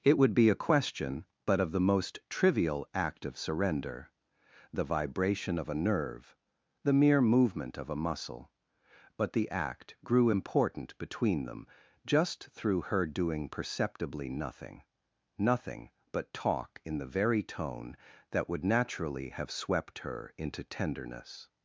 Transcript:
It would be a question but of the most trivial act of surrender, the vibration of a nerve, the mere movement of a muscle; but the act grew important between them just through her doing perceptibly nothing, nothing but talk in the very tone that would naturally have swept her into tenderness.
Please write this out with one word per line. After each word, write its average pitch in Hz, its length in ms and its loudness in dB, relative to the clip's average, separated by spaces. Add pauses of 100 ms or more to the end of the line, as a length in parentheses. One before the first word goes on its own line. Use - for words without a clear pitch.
It 151 140 6
would 131 180 6
be 113 140 8
a 101 140 4
question 76 640 0 (180)
but 98 160 2
of 85 120 0
the 92 80 0
most 95 400 2 (100)
trivial 85 640 2
act 85 320 -4
of 67 100 -8
surrender, 73 760 -4 (640)
the 87 120 -2
vibration 82 720 -2
of 71 100 -6
a 76 60 -4
nerve, 76 600 -2 (500)
the 139 100 2
mere 143 260 6
movement 110 560 2
of 71 140 -8
a 73 60 -2
muscle; 78 540 -6 (680)
but 104 160 -2
the 110 160 0
act 78 520 -6
grew 120 280 4
important 98 720 0
between 85 480 0
them 55 200 -12 (380)
just 156 400 0
through 95 380 0
her 95 220 0
doing 78 440 -2
perceptibly 76 840 -6
nothing, 64 540 -8 (560)
nothing 101 520 -2 (220)
but - 220 -4
talk - 500 -2
in 78 140 -4
the 67 100 -6
very 104 340 2
tone 62 540 -8 (360)
that 92 180 0
would 82 160 -2
naturally 80 640 0
have 73 200 -6
swept - 500 -2
her 58 360 -8
into 78 260 -6
tenderness. 65 840 -8 (160)